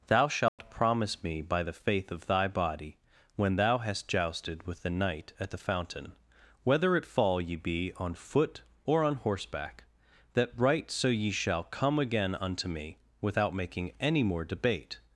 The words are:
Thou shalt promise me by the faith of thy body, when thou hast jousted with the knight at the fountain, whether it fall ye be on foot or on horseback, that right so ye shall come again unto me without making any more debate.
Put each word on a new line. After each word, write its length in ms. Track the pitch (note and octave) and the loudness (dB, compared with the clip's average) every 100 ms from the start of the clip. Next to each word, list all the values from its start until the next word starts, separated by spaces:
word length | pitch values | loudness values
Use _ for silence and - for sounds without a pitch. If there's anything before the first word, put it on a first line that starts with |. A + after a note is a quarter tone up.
| - | 4
Thou 200 | A2 C#3+ | 4 4
shalt 420 | - A#2 _ - | 2 0 _ -18
promise 540 | - A2+ A#2 G#2 - | 0 2 2 0 -4
me 180 | F2 D#2+ | -4 -4
by 220 | E2 F2 | -2 -2
the 100 | E2 | -2
faith 380 | - - G2 - | -4 0 0 -2
of 140 | E2+ | -10
thy 220 | - F#2+ F#2+ | 0 2 2
body, 500 | F#2+ E2+ D2+ D2+ - _ _ _ | 0 -2 -4 -12 -16 _ _ _
when 200 | - G2+ | 0 2
thou 220 | F#2+ G#2+ B2 | 4 4 2
hast 280 | A2+ G2 - | -2 -6 -2
jousted 580 | G2 E2+ E2 - E2 F2+ | 0 0 -4 -8 -8 -8
with 160 | F2 | -6
the 60 | F2+ | -4
knight 440 | F2 F#2+ D#2 - - | 0 -2 -2 -12 -12
at 120 | G2 | -10
the 60 | - | -6
fountain, 560 | - F#2 E2+ - C#2+ - _ - - _ | -4 -4 -4 -10 -12 -18 _ -20 -20 _
whether 320 | B2+ D3+ F#3 | 0 2 2
it 100 | F3 | 0
fall 360 | - - G2+ F2+ | 0 2 4 2
ye 140 | E2+ | -2
be 380 | E2+ F2 E2+ F2+ - | -4 -2 -2 -2 -4
on 160 | F2+ | -6
foot 480 | F2 - C3+ D#3 - - _ | -6 0 2 2 -4 -20 _
or 180 | - D#3+ | -2 2
on 120 | D3+ | 2
horseback, 680 | C#3 A2 G2 - D2+ D2+ - _ _ _ - _ | 0 -2 -2 -4 -8 -10 -12 _ _ _ -20 _
that 180 | - A#2+ | 0 0
right 340 | A#2 B2+ D#3+ - | 2 2 2 -2
so 180 | - C3 | 0 2
ye 240 | A2+ G#2+ | 2 0
shall 320 | G2 - E2+ | 0 0 0
come 360 | E2+ - C3+ D3 | -2 -2 0 2
again 360 | C3 A2 F#2+ | 0 0 0
unto 320 | F#2 F#2 F2+ F#2 | 0 -2 -2 -4
me 300 | D#2+ D#2 - _ _ | -6 -8 -14 _ _
without 340 | G#2 G2+ G#2 | -2 2 0
making 380 | F#2+ F2 - F2+ - | -2 -6 -6 -6 -2
any 240 | C#3 D#3+ | 0 2
more 200 | G#2+ E2+ | 2 0
debate. 560 | D#2+ F#2 B2 F2+ - - _ | -4 -2 0 0 -6 -18 _